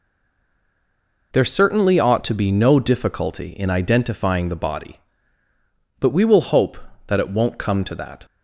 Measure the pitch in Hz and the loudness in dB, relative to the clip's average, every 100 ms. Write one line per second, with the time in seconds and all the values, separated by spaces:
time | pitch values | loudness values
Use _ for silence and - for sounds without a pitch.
0 | _ _ _ _ _ _ _ _ _ _ | _ _ _ _ _ _ _ _ _ _
1 | _ _ _ 131 131 - 196 214 185 185 | _ _ _ 0 0 0 0 2 2 4
2 | 120 120 - 107 98 98 120 143 120 123 | 2 0 0 -2 0 2 4 4 2 -2
3 | 101 - 90 - 80 - 95 92 90 120 | -2 -4 -8 -8 -14 -6 -2 -2 2 0
4 | 120 104 95 92 87 82 82 76 - - | 0 -4 -2 -2 -4 -4 -6 -8 -12 -20
5 | _ _ _ _ _ _ _ _ _ _ | _ _ _ _ _ _ _ _ _ _
6 | 131 147 226 202 - 143 95 - - - | 0 2 4 4 4 0 0 -6 -20 -20
7 | - 98 92 101 120 - - 98 92 78 | -2 -2 0 -2 -2 -2 -4 -2 -4 -8
8 | 71 69 - _ | -12 -14 -20 _